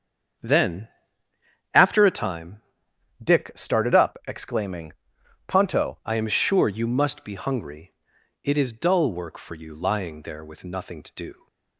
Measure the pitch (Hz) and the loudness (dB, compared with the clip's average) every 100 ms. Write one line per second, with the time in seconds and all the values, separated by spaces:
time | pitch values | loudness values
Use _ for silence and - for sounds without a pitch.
0 | _ _ _ _ 113 151 113 85 110 _ | _ _ _ _ 2 2 2 -4 -12 _
1 | _ _ _ _ _ _ _ 143 185 - | _ _ _ _ _ _ _ 6 6 6
2 | 202 - 104 85 85 104 _ _ _ _ | 4 4 -4 -4 -10 -16 _ _ _ _
3 | _ _ 117 170 - - - 117 113 175 | _ _ 2 2 2 -12 0 2 4 4
4 | 117 - - 113 - 117 101 87 80 - | 4 -2 -12 -10 -4 -2 -2 -6 -10 -16
5 | _ _ _ _ - 185 202 113 73 69 | _ _ _ _ 0 2 2 0 -2 -6
6 | - 113 110 - - 190 123 101 117 127 | -4 -2 0 0 2 2 2 0 -2 0
7 | 143 - - 95 - 131 78 76 85 _ | 0 -2 -10 -6 -4 -4 -6 -12 -16 _
8 | _ _ _ _ - 143 127 113 170 185 | _ _ _ _ -2 0 0 0 2 4
9 | 143 87 85 - - 80 80 78 92 104 | 2 -2 -8 -12 -14 -12 -12 -4 0 0
10 | 90 78 80 78 78 76 90 92 - 82 | -4 -8 -10 -10 -12 -12 -8 -8 -8 -12
11 | - - 82 - _ _ _ | -12 -10 -12 -12 _ _ _